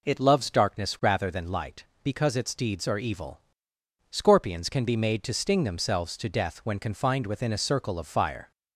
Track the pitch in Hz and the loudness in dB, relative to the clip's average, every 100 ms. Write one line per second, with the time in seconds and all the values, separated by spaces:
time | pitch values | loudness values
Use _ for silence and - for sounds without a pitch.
0 | - 135 135 143 - 123 101 - 98 - | -2 2 6 4 4 4 2 2 -6 0
1 | 110 98 95 90 85 92 76 - - _ | 2 2 0 -4 -4 -6 -6 -14 -20 _
2 | 143 - 151 123 - - 120 98 - 104 | -6 0 0 0 -4 -4 -2 -2 -4 -4
3 | 120 98 73 - _ _ _ _ _ _ | -4 -6 -8 -14 _ _ _ _ _ _
4 | _ - - 196 104 85 87 139 117 117 | _ 0 6 6 4 -6 -4 -2 0 2
5 | 110 110 - 110 - 196 123 87 - 92 | 2 0 -2 -4 0 2 0 -2 -2 -2
6 | 85 - 107 107 87 - 117 101 113 101 | -2 -6 -4 -2 -2 -4 -4 -4 -4 0
7 | 131 135 101 104 120 104 - 139 - 87 | 0 0 -2 -2 -2 -2 0 0 0 -6
8 | 78 120 85 67 - _ _ | -2 0 0 -2 -16 _ _